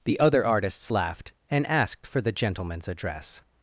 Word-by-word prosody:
The - - 0
other 150 -1 +7
artists 105 -4 0
laughed - - -2 0.2
and 145 0 +2
asked 155 -5 +1
for 135 - -1
the 115 -1 0
gentleman's 90 -7 -3
address. 90 -3 -6
115 Hz, 165 wpm, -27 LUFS, 90-145 Hz, 0.2 s, other